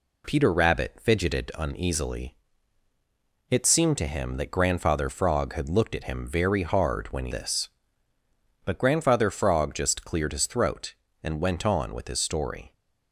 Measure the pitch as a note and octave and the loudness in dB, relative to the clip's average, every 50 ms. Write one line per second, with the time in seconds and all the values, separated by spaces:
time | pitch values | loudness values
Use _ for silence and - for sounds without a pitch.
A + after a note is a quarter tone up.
0 | _ _ _ _ _ - - D3+ C#3 A2 E2+ E2+ E2 E2+ E2 D2 B1+ - - - | _ _ _ _ _ -2 0 2 4 4 4 6 4 4 4 2 0 -4 -6 -2
1 | - - A2+ G2+ F2 D#2+ - C2 - - - - D#2 D2 C#2 - F2 F2+ E2 D2+ | 2 2 2 4 2 0 0 -2 -4 -4 -6 -6 -6 -6 -4 -2 -2 -2 0 -2
2 | C#2+ B1 B1 A#1+ B1 C2+ _ _ _ _ _ _ _ _ _ _ _ _ _ _ | -2 -4 -4 -6 -8 -10 _ _ _ _ _ _ _ _ _ _ _ _ _ _
3 | _ _ _ _ _ _ _ _ _ _ - B2 - - - E3 E3 E3 D3 - | _ _ _ _ _ _ _ _ _ _ 0 2 4 4 4 4 4 2 2 0
4 | D#2+ C#2+ D2 D2 B1+ B1 C2 C2 C#2+ - - F#2 F2+ F#2 F2+ E2+ - F2 D2+ D2 | -2 -4 -4 -4 -4 -4 -4 -4 -6 -4 0 2 2 2 2 2 2 2 2 2
5 | C#2 C2+ - - F#2+ F2 D2+ D2 C#2+ B1+ - - C#2+ C#2 E2+ A2 A2+ - - - | 0 -4 -2 0 2 2 4 2 0 -2 -4 -6 -4 0 2 2 2 0 -4 -8
6 | - - B1+ B1+ B1 B1 D2+ E2+ F2 F#2+ G#2 G2 F2 D#2 - G2 F2 C#2 A#1 G#1 | -6 -6 -6 -6 -6 -2 0 0 2 2 2 0 0 2 2 2 2 2 0 -4
7 | A1 - - C2+ B1+ B1+ B1 - - - - - - - _ _ _ _ _ _ | -6 -6 -6 -6 -4 -4 -6 -8 -6 -4 -4 -4 -6 -8 _ _ _ _ _ _
8 | _ _ _ _ _ _ _ _ _ _ _ _ _ - F2+ - - B2+ D3 D#3+ | _ _ _ _ _ _ _ _ _ _ _ _ _ -6 -4 0 0 0 0 2
9 | - C3+ B2 A2 A2+ G2+ - - A2+ G2+ E2+ D#2 D2+ C#2+ C#2+ - C#2+ - - - | 4 2 4 4 2 0 0 2 2 4 4 4 2 -2 -2 -4 -2 -2 -2 -4
10 | - - - E2 D2+ D2+ D2 C#2+ - - - B2 G#2+ D2 - - - - - _ | -6 -4 -2 -2 -2 -2 -2 -4 -4 -2 0 0 0 0 0 -4 -12 -16 -16 _
11 | _ _ _ _ - D#2 D#2 D2+ E2+ F#2 F2+ F2+ - G#2+ G2 D#2+ B1 G#1 G#1+ A#1 | _ _ _ _ -6 -4 -2 0 0 -2 -2 0 0 0 0 0 -2 -4 -8 -10
12 | - - B1+ - - - - D#2 C#2+ A#1 G1+ - - - _ _ _ _ _ _ | -8 -6 -4 -4 -4 -2 -2 -2 -2 -4 -6 -10 -14 -20 _ _ _ _ _ _
13 | _ _ | _ _